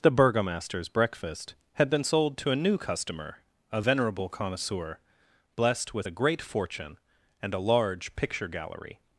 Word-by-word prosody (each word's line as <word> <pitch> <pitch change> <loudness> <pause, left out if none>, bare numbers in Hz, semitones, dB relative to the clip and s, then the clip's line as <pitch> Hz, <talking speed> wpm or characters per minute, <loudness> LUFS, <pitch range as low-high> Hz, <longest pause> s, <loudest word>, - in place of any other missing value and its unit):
"The 165 - +11
Burgomaster's 100 - +3
Breakfast" 115 +5 -1 0.2
had 150 -2 +4
been 150 -2 +3
sold 150 0 +3
to - - -1
a 130 - +4
new 190 +8 +3
customer, - - -5 0.3
a 110 -1 -1
venerable 110 -6 +2
connoisseur, 90 -4 -5 0.6
blessed 120 +1 +1
with 100 -3 -3
a 95 - -6
great 145 - +1
fortune - - -5 0.4
and 100 0 -4
a 95 - -2
large 105 -4 +1
picture - - -3
gallery. - - -10
115 Hz, 150 wpm, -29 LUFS, 95-135 Hz, 0.6 s, The